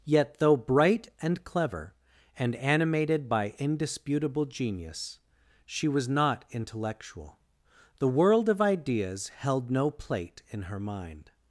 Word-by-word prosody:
Yet 150 Hz, -1 st, +3 dB
though 150 Hz, -1 st, +7 dB
bright 155 Hz, -, +4 dB
and 170 Hz, +2 st, -1 dB
clever, 100 Hz, -, -3 dB, 0.4 s
and 120 Hz, -2 st, -1 dB
animated 155 Hz, +1 st, +2 dB
by 110 Hz, -3 st, 0 dB
indisputable 150 Hz, 0 st, -2 dB
genius, 95 Hz, -, -7 dB, 0.5 s
she 155 Hz, -, -2 dB
was 140 Hz, -3 st, +1 dB
not 145 Hz, +1 st, +2 dB
intellectual; 110 Hz, -1 st, -9 dB, 0.6 s
the 135 Hz, -, +2 dB
world 200 Hz, -, +5 dB
of 215 Hz, -1 st, +3 dB
ideas 120 Hz, -, 0 dB
held 130 Hz, -2 st, -3 dB
no 135 Hz, +3 st, +1 dB
plate 85 Hz, -11 st, -7 dB
in 105 Hz, -3 st, -9 dB
her 100 Hz, +2 st, -9 dB
mind. 90 Hz, -7 st, -10 dB
140 Hz, 125 wpm, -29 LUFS, 110-155 Hz, 0.6 s, though